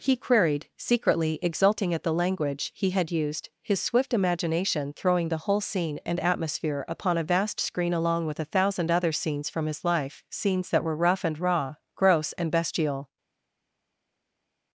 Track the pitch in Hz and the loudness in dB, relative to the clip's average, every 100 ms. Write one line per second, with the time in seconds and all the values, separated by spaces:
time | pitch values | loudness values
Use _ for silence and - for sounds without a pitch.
0 | - 254 - 240 165 147 - _ - 240 | 2 0 4 4 4 0 -4 _ 0 2
1 | - 160 160 160 175 - 196 214 180 165 | 4 2 0 0 -2 4 2 4 -2 0
2 | 170 165 175 190 147 139 - - 185 190 | 0 0 0 0 -2 -2 -8 -2 0 0
3 | 165 170 151 151 - _ - 190 - 240 | 0 0 -2 -4 -12 _ -2 -2 2 0
4 | 262 214 185 175 165 165 190 151 143 - | 2 0 2 0 0 -2 -2 -2 -4 -2
5 | 185 180 170 156 - 208 - 190 165 147 | 0 2 0 -2 0 -2 0 -2 -2 -4
6 | - 170 175 180 156 - 156 143 - 170 | -4 -2 0 -2 -2 -2 -2 -4 -6 -4
7 | 190 170 160 180 214 - - - 175 170 | -2 -2 0 0 0 -4 -6 -2 0 0
8 | 170 170 160 151 151 190 196 196 165 170 | 0 0 -2 -4 -2 0 0 0 0 2
9 | 175 156 165 147 147 170 156 151 175 170 | 0 -2 -2 -4 -4 -4 -4 -2 -2 -2
10 | 139 - _ - 202 185 180 160 165 156 | -2 -10 _ -4 0 0 0 0 0 0
11 | 170 185 170 156 180 175 135 135 _ - | 2 2 -2 -2 0 0 -2 -10 _ 2
12 | 190 165 156 - 165 165 165 - 151 139 | 4 4 2 -4 0 0 0 -2 0 -2
13 | 135 _ _ _ _ _ _ _ _ _ | -8 _ _ _ _ _ _ _ _ _
14 | _ _ _ _ _ _ _ | _ _ _ _ _ _ _